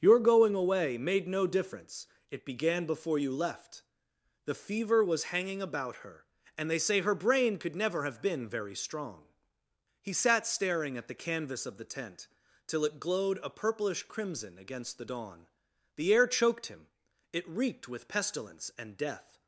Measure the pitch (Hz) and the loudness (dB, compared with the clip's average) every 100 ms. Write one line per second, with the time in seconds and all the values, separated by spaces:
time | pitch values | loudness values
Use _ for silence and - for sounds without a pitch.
0 | 175 240 226 226 220 196 180 190 156 117 | 10 10 10 8 8 4 2 2 2 0
1 | 143 196 175 190 185 185 - - - - | 0 0 0 0 2 0 -2 -8 -12 -16
2 | - _ _ - - 120 160 175 160 156 | -16 _ _ -12 -8 0 0 0 -2 -2
3 | 170 151 139 135 170 113 - - _ _ | 0 0 0 0 -2 -4 -16 -20 _ _
4 | _ _ _ _ - 139 - 214 214 226 | _ _ _ _ -8 -8 -4 -4 4 4
5 | 196 160 - 180 190 196 185 143 127 - | 4 2 0 -2 -2 -6 -4 -4 -6 -8
6 | 104 78 _ _ - - 156 165 - 202 | -14 -16 _ _ -18 -6 -2 0 2 2
7 | 180 180 190 269 247 196 170 165 214 170 | 2 2 2 4 4 0 -4 -2 -2 0
8 | 143 117 196 156 113 117 101 98 - 156 | -4 -2 -2 -2 -4 -6 -6 -8 -8 -8
9 | 135 85 - _ _ _ _ _ _ _ | -8 -12 -20 _ _ _ _ _ _ _
10 | - 185 240 226 226 - 190 170 147 127 | -6 0 2 2 0 -2 0 0 -2 -6
11 | - 120 170 165 147 131 131 101 147 139 | -8 -8 -4 -4 -4 -6 -8 -10 -10 -10
12 | 113 87 - _ _ _ - 160 151 151 | -10 -12 -20 _ _ _ -6 -2 -2 -2
13 | 156 185 196 190 147 - 214 220 208 180 | -2 0 0 -2 -6 -2 -2 0 -2 -2
14 | - - 202 139 101 87 98 127 120 - | -8 -8 -6 -6 -10 -14 -12 -10 -10 -10
15 | 117 123 107 85 82 _ _ _ _ - | -8 -8 -8 -14 -20 _ _ _ _ -2
16 | 170 220 247 - 233 - - 85 - _ | 4 6 6 6 2 2 -10 -16 -20 _
17 | _ _ _ 170 165 170 262 - - 123 | _ _ _ -6 -6 -2 -2 -4 -10 -10
18 | - 127 - 143 104 85 - - 110 98 | -4 -4 -2 -6 -10 -12 -14 -12 -14 -6
19 | 143 107 _ _ | -6 -6 _ _